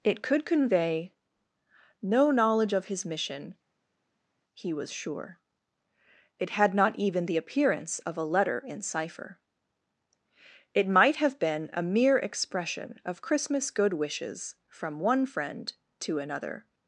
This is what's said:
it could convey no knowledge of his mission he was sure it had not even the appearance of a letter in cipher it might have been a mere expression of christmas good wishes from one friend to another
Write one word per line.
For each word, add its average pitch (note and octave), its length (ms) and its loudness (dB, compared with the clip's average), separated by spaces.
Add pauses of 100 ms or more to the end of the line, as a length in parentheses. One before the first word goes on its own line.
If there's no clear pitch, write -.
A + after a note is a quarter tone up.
it - 200 0
could D4+ 220 0
convey F3+ 680 2 (880)
no B3+ 300 4
knowledge A3 420 4
of F#3+ 120 2
his F#3+ 200 -6
mission D#3 480 -6 (1000)
he F3+ 180 -6
was D3 200 -4
sure - 480 -8 (960)
it F3+ 120 -4
had G#3 240 4
not G3+ 220 4
even F3+ 300 0
the D#3+ 120 0
appearance F#3+ 640 0
of D#3+ 160 -6
a E3 80 -4
letter E3 380 0
in - 200 -12
cipher - 580 -8 (1400)
it G3 120 4
might G3+ 280 6
have D4 240 0
been D#3 340 -2
a F3 80 -2
mere A#3 380 4
expression - 840 -6
of - 200 -8
christmas C#4+ 480 -2
good G3+ 240 2
wishes D3 600 -6 (120)
from D3+ 320 -8
one B3 240 2
friend D3 480 -6 (280)
to D#3+ 180 -2
another C#3+ 480 -6 (220)